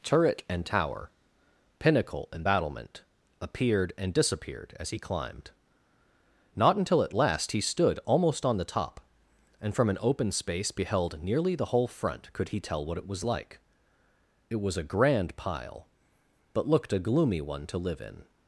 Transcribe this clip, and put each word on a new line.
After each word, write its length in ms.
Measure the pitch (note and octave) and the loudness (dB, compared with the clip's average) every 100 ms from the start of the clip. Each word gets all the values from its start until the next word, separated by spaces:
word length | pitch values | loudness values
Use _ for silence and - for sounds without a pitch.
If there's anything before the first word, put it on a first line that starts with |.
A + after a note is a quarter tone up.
Turret 400 | - D#3+ E3+ - - | 4 4 4 2 -4
and 160 | F2 | -4
tower, 460 | E2 G#2 D2+ G1+ - _ _ _ _ _ _ _ | 0 0 0 -4 -12 _ _ _ _ _ _ _
pinnacle 500 | D3+ C#3+ - C#2+ - | 4 4 2 -6 -8
and 140 | E2 | -2
battlement, 600 | E2 G2 D#2 A#1+ A1+ - _ _ _ _ | 2 2 2 -6 -12 -18 _ _ _ _
appeared 520 | G#2 - B2+ G#2 F2+ - | -12 -2 2 2 0 -2
and 160 | F#2+ | 0
disappeared 640 | A2+ D3+ - - C2+ - - | 2 2 -2 -6 -12 -14 -12
as 120 | - | -10
he 80 | - | -10
climbed. 520 | - F2 B1+ - - _ _ _ _ _ _ _ _ _ _ | -4 -4 -4 -10 -20 _ _ _ _ _ _ _ _ _ _
Not 220 | - B2+ G3+ | 4 4 4
until 260 | F3+ E3 | 2 2
at 100 | F#2+ | 2
last 380 | G2 C3+ D2+ - | 2 2 0 -2
he 100 | A2 | -2
stood 380 | - - D#3 - | -2 2 2 2
almost 400 | - C#3+ E3+ - | 2 2 2 0
on 120 | C3+ G#2 | 0 0
the 80 | |
top, 360 | E2+ - E2+ - _ _ _ _ _ _ | -2 -4 -4 -10 _ _ _ _ _ _
and 140 | G#2+ | -4
from 140 | G#2 A2 | 2 2
an 80 | F#2 | 2
open 300 | A#2 C#3+ A2+ | 0 0 -2
space 400 | - - F2 G#2 | -2 -4 -4 -4
beheld 500 | - F#2+ G2 E2+ D2+ | -4 0 0 0 -4
nearly 340 | F2+ B2+ F3+ | -2 0 0
the 120 | F3 A#2 | -2 0
whole 200 | A#2+ B2 | 0 0
front, 440 | - F#2 B1 - | -2 -4 -4 -12
could 160 | - G2 | -6 -4
he 120 | G#2 | -4
tell 240 | - D#2 | -4 -4
what 120 | D2 E2+ | -4 -6
it 100 | F#2 | -6
was 180 | F#2+ | -6
like. 340 | A2 F#2+ - - _ _ _ _ _ _ _ _ _ | -2 -4 -6 -20 _ _ _ _ _ _ _ _ _
It 80 | A2+ | -2
was 200 | G2+ F2+ | -2 -2
a 60 | |
grand 520 | D2+ F#2+ C3+ B2 F2 | -2 2 4 4 0
pile, 520 | - G2 D2+ A#1+ G#1+ - _ _ _ _ _ _ | -4 -6 -6 -8 -14 -20 _ _ _ _ _ _
but 140 | - C3+ | -2 2
looked 260 | D#3 - | 2 2
a 60 | G2 | 0
gloomy 420 | F2+ C#3 D3+ E2+ | 2 2 4 2
one 260 | D2 C#2+ D2+ | -2 -6 -4
to 100 | F2+ | -4
live 240 | F2+ E2 | -4 -6
in. 240 | A1 G1+ - _ | -10 -14 -20 _